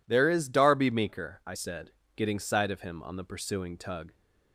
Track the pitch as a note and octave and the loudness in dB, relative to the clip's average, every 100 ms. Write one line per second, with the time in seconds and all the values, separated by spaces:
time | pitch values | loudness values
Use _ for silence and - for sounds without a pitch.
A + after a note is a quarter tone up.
0 | - A#2+ D3+ E3+ C#3 C#3 C#3+ C#3 C3+ A#2 | 2 4 4 2 2 6 6 6 2 2
1 | G#2 - D#2+ - - F#2 - E2 - _ | -2 -4 -12 -12 -12 -10 -8 -10 -12 _
2 | _ - G#2+ G#2 - G#2+ G2+ F#2+ F#2+ E2 | _ -4 -2 -2 0 0 0 -4 -8 -10
3 | D2 F#2 F2+ F#2+ - G2 F2+ F2 - F2 | -10 -10 -10 -10 -6 -4 -6 -8 -10 -10
4 | E2+ _ _ _ _ | -12 _ _ _ _